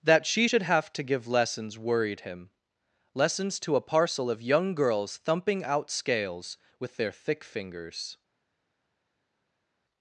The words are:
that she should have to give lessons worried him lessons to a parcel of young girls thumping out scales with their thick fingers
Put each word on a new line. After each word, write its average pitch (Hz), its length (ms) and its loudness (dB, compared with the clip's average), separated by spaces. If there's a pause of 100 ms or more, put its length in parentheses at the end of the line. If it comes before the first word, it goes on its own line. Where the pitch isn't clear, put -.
that 156 220 6
she 226 220 2
should 233 200 4
have 160 300 2
to 151 100 -6
give 127 240 -2
lessons 113 520 0
worried 113 420 0
him 90 300 -12 (640)
lessons 175 460 0
to 156 140 0
a 123 60 4
parcel 156 480 0
of 113 140 -4
young 165 320 2
girls 113 420 0
thumping 180 480 -2
out 143 240 -2
scales 98 680 -4 (220)
with - 180 -10
their 107 160 -2
thick - 320 -4
fingers 87 720 -10 (1800)